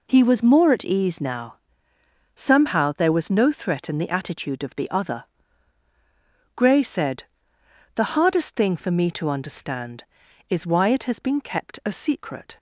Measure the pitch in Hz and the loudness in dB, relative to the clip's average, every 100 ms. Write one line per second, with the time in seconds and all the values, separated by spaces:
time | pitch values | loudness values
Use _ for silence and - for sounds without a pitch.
0 | _ 262 240 247 233 285 339 247 - 196 | _ 4 6 4 6 6 6 2 0 0
1 | 190 165 139 123 117 - _ _ _ _ | 0 -2 -6 -6 -10 -18 _ _ _ _
2 | _ _ _ - - 277 294 180 143 147 | _ _ _ -10 2 4 4 2 -2 2
3 | 165 165 - 190 262 285 - 139 - 151 | 2 2 0 2 2 0 -4 -6 -4 -6
4 | 175 185 - 170 - 135 139 - - 175 | -4 -4 -6 -8 -6 -6 -8 -6 -4 -4
5 | 190 117 - _ _ _ _ _ _ _ | -4 -8 -10 _ _ _ _ _ _ _
6 | _ _ _ _ _ - 247 285 262 - | _ _ _ _ _ 2 4 4 2 -2
7 | 143 131 - _ _ _ _ _ _ - | -4 -4 -12 _ _ _ _ _ _ -4
8 | 226 302 349 359 - - 202 175 190 175 | -2 2 2 0 -4 -2 0 0 -2 0
9 | 175 - 156 139 135 - - 127 120 120 | 0 -2 -4 -4 -8 -10 -8 -8 -10 -14
10 | _ _ _ _ _ 170 175 170 196 254 | _ _ _ _ _ -6 0 2 2 0
11 | - 233 254 285 - 170 - - - - | -2 -6 -2 -4 -4 -8 -8 -10 -8 -4
12 | - - - 135 - - | -4 -4 -6 -14 -16 -20